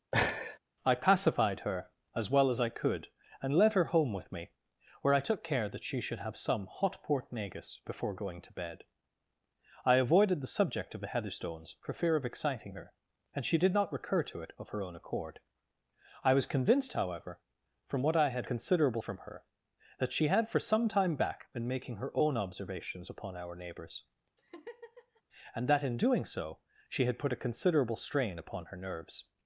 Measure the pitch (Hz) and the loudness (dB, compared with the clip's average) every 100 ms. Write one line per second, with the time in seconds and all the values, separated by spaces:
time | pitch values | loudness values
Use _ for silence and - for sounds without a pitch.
0 | _ 113 - - - - _ _ 131 123 | _ 2 2 -2 -10 -14 _ _ 2 4
1 | - 190 - 127 107 98 107 92 - _ | 4 6 4 4 2 2 -2 -4 -6 _
2 | _ 120 104 139 135 120 117 - 139 90 | _ -4 2 4 4 2 0 0 0 -2
3 | - _ _ - 135 151 214 202 165 165 | -6 _ _ -8 0 4 4 4 2 2
4 | 143 98 - 87 87 _ _ _ _ - | 2 -2 -6 -10 -10 _ _ _ _ -2
5 | 135 139 139 202 - 135 104 101 - 127 | 2 2 2 -2 0 0 0 -4 -4 -4
6 | - 107 107 - - 117 95 - 196 - | -4 -6 -6 -4 0 0 -2 -2 -2 -2
7 | - 139 - 120 101 95 - - - - | -2 -2 0 -6 -4 -6 -10 -12 -10 -4
8 | 117 92 101 87 - - 85 82 - _ | -4 -2 -6 -6 -10 -8 -8 -8 -18 _
9 | _ _ _ _ _ _ _ - - 127 | _ _ _ _ _ _ _ -4 4 4
10 | 120 175 208 170 131 - 180 110 - 101 | 6 6 6 2 0 2 2 0 -6 -8
11 | 98 123 107 - 87 82 82 - - - | -4 -2 -2 -4 -4 -6 -10 -10 -10 -2
12 | 170 160 123 - 151 127 101 95 - _ | 2 2 0 -2 -2 -2 -8 -12 -14 _
13 | _ _ _ 139 120 160 185 185 175 135 | _ _ _ -4 0 4 4 2 0 -4
14 | - 185 - 90 82 - 107 107 95 85 | 0 0 0 -8 -10 -12 -8 -4 -4 -6
15 | - 110 80 - _ _ _ _ _ _ | -6 -6 -6 -12 _ _ _ _ _ _
16 | - - 135 135 135 131 127 277 - 123 | -20 -2 4 4 4 2 4 4 2 -2
17 | 92 85 90 85 _ _ _ _ _ 135 | -2 -4 -8 -12 _ _ _ _ _ 0
18 | 143 160 147 123 113 120 - 175 143 113 | 2 2 0 0 -4 -4 2 4 4 2
19 | - 98 - 87 _ _ _ _ _ - | -6 -8 -10 -16 _ _ _ _ _ -4
20 | 127 - 151 196 214 160 - 220 233 202 | -2 2 2 2 2 0 2 2 2 2
21 | 185 147 87 - - 123 120 131 - 104 | 2 2 -2 -2 -10 -6 -4 -4 -6 -6
22 | 127 - 151 127 95 - 95 92 - 90 | -4 0 2 2 -4 -6 -6 -6 -6 -8
23 | 92 - 98 92 87 87 87 85 82 - | -10 -8 -8 -6 -8 -8 -8 -8 -10 -12
24 | _ _ _ _ _ 320 440 466 453 - | _ _ _ _ _ -16 -16 -16 -20 -20
25 | _ _ _ - - - 123 143 135 120 | _ _ _ -20 -10 -4 2 2 2 0
26 | 247 226 - - 78 - _ _ _ - | 2 2 0 -4 -6 -10 _ _ _ 0
27 | 123 117 - - 127 - 185 156 117 113 | 0 0 -2 -2 -4 0 2 2 2 -2
28 | - 143 113 87 - 95 82 92 92 85 | -2 0 -2 -4 -8 -8 -8 -8 -6 -6
29 | 80 - - _ | -6 -10 -10 _